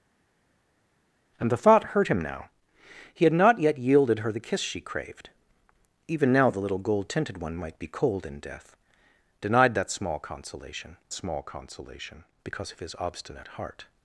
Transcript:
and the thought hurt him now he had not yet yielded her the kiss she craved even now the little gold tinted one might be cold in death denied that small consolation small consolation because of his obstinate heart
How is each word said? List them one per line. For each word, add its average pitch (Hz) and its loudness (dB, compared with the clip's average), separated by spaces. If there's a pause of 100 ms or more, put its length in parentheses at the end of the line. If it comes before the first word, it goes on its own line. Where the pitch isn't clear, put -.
(1400)
and 120 0
the 120 4
thought 214 6
hurt 202 4
him 104 0
now 69 -8 (680)
he 170 2
had 156 6
not 202 6
yet 151 2
yielded 123 4
her 113 -4
the 113 -6
kiss - -4
she - -8
craved - -10 (800)
even 147 2
now 131 6
the 101 -4
little 98 -2
gold 101 -2
tinted 147 -4
one 80 -6
might 85 -10
be 82 -10
cold 101 -2
in 71 -12
death - -16 (640)
denied 120 4
that 98 -2
small 80 -6
consolation 73 -14 (160)
small 78 -6
consolation 69 -16 (180)
because - -10
of - -20
his 85 -12
obstinate 85 -10
heart - -12 (200)